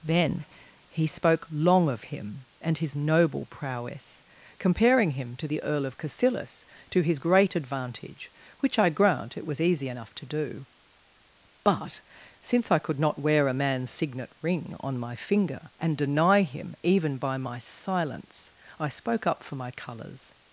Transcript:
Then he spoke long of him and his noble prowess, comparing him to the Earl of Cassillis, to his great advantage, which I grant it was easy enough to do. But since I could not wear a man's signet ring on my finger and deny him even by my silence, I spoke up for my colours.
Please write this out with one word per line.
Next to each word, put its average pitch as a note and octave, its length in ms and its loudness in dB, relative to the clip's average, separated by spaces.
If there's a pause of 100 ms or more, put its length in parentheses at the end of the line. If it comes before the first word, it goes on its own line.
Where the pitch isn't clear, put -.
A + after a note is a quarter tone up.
Then D#3+ 420 0 (420)
he D#3+ 200 0
spoke E3 440 2
long E3+ 380 4
of A#2 160 -4
him A#2 400 -10 (140)
and D#3+ 180 -2
his D3 180 -4
noble D3 500 2
prowess, - 800 -10 (360)
comparing A3 520 4
him B2 240 -6
to D3 120 -8
the D3+ 160 -4
Earl D3 220 -2
of C3 120 -8
Cassillis, - 680 -2 (260)
to F3+ 100 4
his D3+ 180 0
great F#3 380 4
advantage, C3 800 -6 (260)
which - 200 0
I F#3+ 100 6
grant C#3+ 480 2
it F#3 100 -8
was D3+ 140 -4
easy D#3+ 280 2
enough A#2+ 260 -10
to - 100 -12
do. C3+ 400 -6 (960)
But D3+ 380 0 (400)
since - 300 0
I D#3+ 80 6
could C#3+ 200 -2
not D3+ 220 0
wear D3 260 4
a B2+ 60 2
man's C3 380 -2
signet B2+ 400 -6 (100)
ring E3 400 -2
on C3 180 -4
my A#2+ 160 -6
finger G3 540 -2 (100)
and D#3+ 180 0
deny D#3 460 4
him C#3+ 400 -6
even E3 340 2
by C3 200 -2
my B2 220 -6
silence, - 920 -6 (280)
I D3+ 100 -2
spoke - 380 -2
up - 160 0
for - 120 -10
my B2+ 160 -8
colours. - 640 -14 (180)